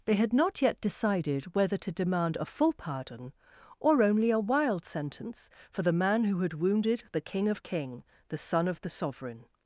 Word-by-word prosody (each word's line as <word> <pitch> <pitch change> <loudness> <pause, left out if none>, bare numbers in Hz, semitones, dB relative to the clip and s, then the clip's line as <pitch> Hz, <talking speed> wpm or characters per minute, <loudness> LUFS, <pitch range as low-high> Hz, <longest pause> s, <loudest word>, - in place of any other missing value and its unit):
They 215 - +3
had 225 +2 +1
not 325 +6 +3
yet 255 -3 +2
decided 185 - -1
whether 200 0 +2
to 190 - -6
demand 175 -2 -1
a - - -4
full 315 +2 +1
pardon 130 - -9 0.5
or 300 -6 +5
only 215 +2 +4
a 220 -1 +3
wild 230 - +1
sentence 155 - -8 0.2
for 190 - -4
the 175 -2 +2
man 195 +6 +3
who 200 -4 0
had 180 -3 -1
wounded 215 +8 +1
the 160 - -2
"King 195 +6 -2
of 210 -1 -2
king," 135 -9 -6 0.3
the 155 - -5
son 165 +2 0
of 180 -3 -4
the 185 - -7
sovereign. 130 -7 -7
190 Hz, 195 wpm, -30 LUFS, 160-220 Hz, 0.5 s, or